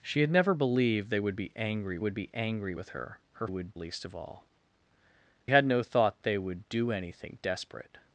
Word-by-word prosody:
She 145 - 0
had 150 +1 +4
never 180 +2 +6
believed 125 - +2
they 105 - +1
would 100 -1 -1
be 95 -2 -6
angry 105 -5 -3
would 105 0 -2
be 100 -3 -6
angry 110 -5 -3
with 90 +2 -10
her, - - -10 0.2
her - - -5
would 90 -2 -8
least 85 0 -9
of - - -13
all. - - -13 1.0
Had 140 +1 +9
no 125 -2 +3
thought 105 -2 +2
they 105 - +1
would 95 +1 -7
do 115 +1 0
anything 90 -5 -7
desperate. - - -6
105 Hz, 190 wpm, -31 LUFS, 95-120 Hz, 1.0 s, Had